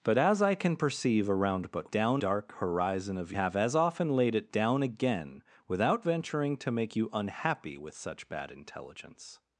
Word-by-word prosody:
But 110 - +3
as 205 +2 +5
I 200 -1 +5
can 180 -3 +1
perceive 130 -9 +1
around 95 -2 0
but - - -7
down 115 +6 +2
dark 105 -4 -1
horizon 95 +1 -2
of 90 -1 -7
have 95 -1 -1
as 110 +8 +1
often 165 -3 +2
laid 120 -3 +3
it 110 - -2
down 115 +6 +2
again 110 - -2 0.2
without 110 - +2
venturing 155 -4 -1
to 135 0 -4
make 115 -2 -2
you 110 0 0
unhappy 100 -8 -3
with 75 +1 -14
such - - -10
bad - - -8
intelligence. - - -15
110 Hz, 175 wpm, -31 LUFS, 95-145 Hz, 0.2 s, as